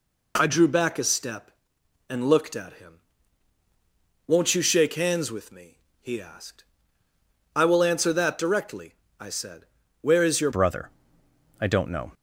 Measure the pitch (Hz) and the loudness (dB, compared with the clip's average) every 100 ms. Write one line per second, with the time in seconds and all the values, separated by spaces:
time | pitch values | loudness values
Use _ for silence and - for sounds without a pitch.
0 | _ _ _ - 156 160 165 170 165 156 | _ _ _ 0 0 4 4 4 -2 -2
1 | 127 - 127 107 _ _ _ _ _ _ | -4 -4 -6 -12 _ _ _ _ _ _
2 | _ 127 127 151 - 117 95 - 87 82 | _ -4 2 2 2 -12 -12 -20 -20 -20
3 | _ _ _ _ _ _ _ _ _ _ | _ _ _ _ _ _ _ _ _ _
4 | _ _ - 165 170 180 156 175 151 151 | _ _ 0 2 2 0 2 2 2 0
5 | 180 175 135 110 - 92 87 _ _ _ | -2 -2 -4 -10 -14 -20 -20 _ _ _
6 | - 117 87 82 - - _ _ _ _ | -10 -10 -10 -18 -20 -20 _ _ _ _
7 | _ _ _ _ _ 147 165 175 175 170 | _ _ _ _ _ 0 4 4 2 2
8 | 170 160 165 - 165 208 - 98 80 _ | 0 0 -2 -2 -2 -2 -4 -16 -16 _
9 | _ _ 104 - 101 82 _ _ _ _ | _ _ -12 -10 -10 -16 _ _ _ _
10 | 139 170 170 147 151 95 92 - - _ | 2 4 4 2 0 2 0 0 -12 _
11 | _ _ _ _ _ _ 104 98 80 82 | _ _ _ _ _ _ 0 0 -2 -6
12 | 60 - | -8 -14